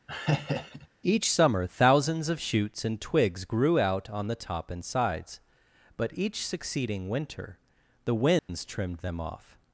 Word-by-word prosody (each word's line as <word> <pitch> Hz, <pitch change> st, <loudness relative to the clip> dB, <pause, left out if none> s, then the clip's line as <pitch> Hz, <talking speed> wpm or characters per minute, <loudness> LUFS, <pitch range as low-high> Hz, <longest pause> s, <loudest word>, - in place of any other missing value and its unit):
Each 200 Hz, +4 st, +4 dB
summer 145 Hz, -, +5 dB
thousands 145 Hz, -, +4 dB
of 165 Hz, -3 st, -2 dB
shoots 105 Hz, -2 st, -1 dB
and 110 Hz, -1 st, -2 dB
twigs 95 Hz, -2 st, +1 dB
grew 135 Hz, -, +3 dB
out 95 Hz, -1 st, +1 dB
on 105 Hz, 0 st, -5 dB
the 115 Hz, -, -2 dB
top 85 Hz, -7 st, -7 dB
and 90 Hz, -1 st, -8 dB
sides, -, -, -2 dB, 0.6 s
but 115 Hz, 0 st, -3 dB
each 205 Hz, +4 st, -2 dB
succeeding 120 Hz, -, -4 dB
winter 140 Hz, +5 st, -6 dB, 0.5 s
the 120 Hz, -, +2 dB
winds 130 Hz, -, +2 dB
trimmed 90 Hz, -5 st, -6 dB
them 85 Hz, -1 st, -6 dB
off. 80 Hz, -1 st, -10 dB
110 Hz, 140 wpm, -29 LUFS, 95-150 Hz, 0.6 s, summer